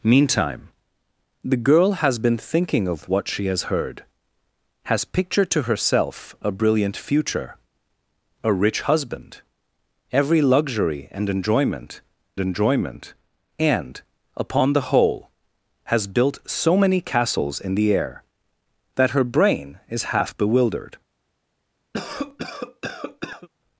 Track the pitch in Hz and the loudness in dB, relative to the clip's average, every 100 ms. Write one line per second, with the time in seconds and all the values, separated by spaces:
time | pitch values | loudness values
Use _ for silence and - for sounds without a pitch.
0 | 110 131 143 - 76 58 - _ _ _ | 6 6 6 2 -2 -6 -16 _ _ _
1 | _ _ _ _ 131 127 117 156 190 185 | _ _ _ _ -2 0 4 6 4 2
2 | 143 120 117 117 - 165 180 127 95 82 | 0 2 0 0 0 -2 2 0 0 -4
3 | - 95 - - 95 92 - 90 69 64 | 0 0 0 -4 -2 -2 -2 -2 -2 -10
4 | - _ _ _ _ _ _ _ - 113 | -20 _ _ _ _ _ _ _ -2 -2
5 | - - 180 - 190 160 117 110 - 120 | 0 -2 0 0 0 0 0 -2 2 0
6 | 71 - - - 104 98 110 110 101 - | 0 -6 -20 -6 -6 0 2 2 0 -4
7 | - 147 147 82 64 - _ _ _ _ | -2 -2 0 -4 -6 -16 _ _ _ _
8 | _ _ _ _ 113 95 104 - - 156 | _ _ _ _ 0 2 2 0 0 0
9 | 135 71 - - _ _ _ _ _ _ | -2 -12 -14 -20 _ _ _ _ _ _
10 | _ 135 143 165 143 131 151 110 85 73 | _ -2 2 2 4 2 2 -2 0 -2
11 | 71 95 101 95 95 117 135 69 62 - | -8 -4 -2 0 0 0 0 -4 -10 -18
12 | _ _ _ - 95 95 107 135 78 58 | _ _ _ -4 -4 0 0 0 -2 -8
13 | - - _ _ _ - 156 107 65 - | -20 -20 _ _ _ -2 0 0 -4 -16
14 | _ _ _ - - 139 135 143 123 135 | _ _ _ -8 -2 0 2 2 4 4
15 | 90 60 - _ _ _ _ _ - 113 | 4 2 -10 _ _ _ _ _ -2 -2
16 | 101 95 135 - - - 160 185 196 185 | 0 0 0 -2 -12 -2 2 4 4 0
17 | - 127 120 - 71 69 92 95 107 95 | 0 -2 0 -2 -4 -4 -2 0 2 2
18 | 69 64 _ _ _ _ _ _ _ - | -2 -10 _ _ _ _ _ _ _ 0
19 | 127 135 123 127 202 107 71 85 _ 113 | 0 2 0 2 2 0 -6 -18 _ -8
20 | - - - - 104 123 120 80 - - | -4 -2 -2 -2 2 4 2 -2 -10 -20
21 | _ _ _ _ _ _ _ _ _ 196 | _ _ _ _ _ _ _ _ _ -10
22 | - - 285 - - - - _ 880 784 | -10 -10 -10 -10 -12 -10 -14 _ -12 -10
23 | - - - - 180 _ _ | -14 -12 -14 -14 -20 _ _